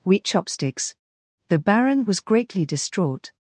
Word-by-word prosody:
We 190 +2 +4
chopsticks. 150 - -2 0.5
The 170 - +4
Baron 245 - +3
was 200 -5 0
greatly 220 -6 0
distraught. 145 0 -3
190 Hz, 120 wpm, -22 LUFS, 155-220 Hz, 0.5 s, We